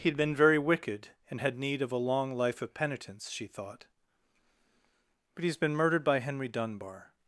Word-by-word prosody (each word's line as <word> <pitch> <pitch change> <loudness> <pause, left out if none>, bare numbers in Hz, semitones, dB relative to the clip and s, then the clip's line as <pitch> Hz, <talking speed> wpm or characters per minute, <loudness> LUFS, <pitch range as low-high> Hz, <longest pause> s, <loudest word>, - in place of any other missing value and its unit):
"He 170 - +4
had 150 - -4
been 150 0 +1
very 155 +1 +8
wicked, 150 -9 0 0.2
and 125 - -8
had 135 -2 -1
need 140 +1 -2
of 130 -3 -2
a 125 - -1
long 130 +2 0
life 120 -1 -1
of - - -7
penitence," 130 -9 -5
she - - -7
thought; - - -13 1.5
"but - - -11
he 175 - +2
has 160 - -4
been 155 -3 +1
murdered 160 +1 +3
by 140 -3 +4
Henry 135 0 -5
Dunbar." 105 -5 -8
140 Hz, 200 wpm, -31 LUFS, 125-150 Hz, 1.5 s, very